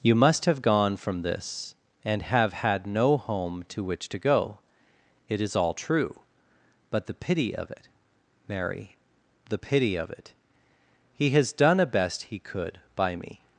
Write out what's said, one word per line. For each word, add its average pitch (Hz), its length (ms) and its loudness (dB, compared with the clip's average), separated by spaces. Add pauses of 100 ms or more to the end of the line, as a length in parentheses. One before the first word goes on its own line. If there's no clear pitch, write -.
You 113 120 6
must 139 300 4
have 143 160 2
gone 104 360 4
from 92 240 -6
this, - 540 -8 (280)
and 107 200 -2
have 113 300 2
had 98 340 -2
no 117 300 2
home 90 520 -6
to 110 140 -8
which 92 260 -6
to - 80 -8
go. 107 420 0 (720)
It 107 100 -2
is 104 160 -4
all 85 180 2
true. - 480 -4 (680)
But - 180 -2
the 107 60 -8
pity 160 420 -2
of - 140 -8
it, - 180 -16 (600)
Mary; 95 500 -6 (520)
the 107 100 -2
pity 127 380 0
of 82 140 -4
it!" - 240 -16 (800)
"He 143 160 2
has 135 220 4
done 170 280 4
a 175 60 4
best 95 380 0
he 107 160 -10
could 87 400 -8 (160)
by 92 200 0
me." - 260 -14 (160)